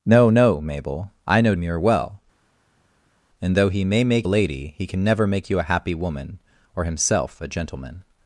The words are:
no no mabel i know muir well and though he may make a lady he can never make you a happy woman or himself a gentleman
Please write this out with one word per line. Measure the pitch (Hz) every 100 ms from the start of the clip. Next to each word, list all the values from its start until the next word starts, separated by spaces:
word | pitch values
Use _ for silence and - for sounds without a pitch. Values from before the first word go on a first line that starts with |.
no | - 117 117
no | 113 123 78
mabel | 78 71 67 73 98 _ -
i | 104
know | 113 92
muir | 85 85
well | 101 98 64 98 _ _ _ _ _ _ _ _ _ _ _ _
and | 92
though | 92 98
he | 98
may | 95 107
make | 123 117
a | 90
lady | 104 92 67 71 -
he | 92
can | 95
never | 101 110 104
make | 98 -
you | 95
a | 80
happy | 87 -
woman | 82 87 69 69 101 _ _ _
or | -
himself | 85 80 - 98 64 -
a | 76
gentleman | 90 80 67 65 87 _ _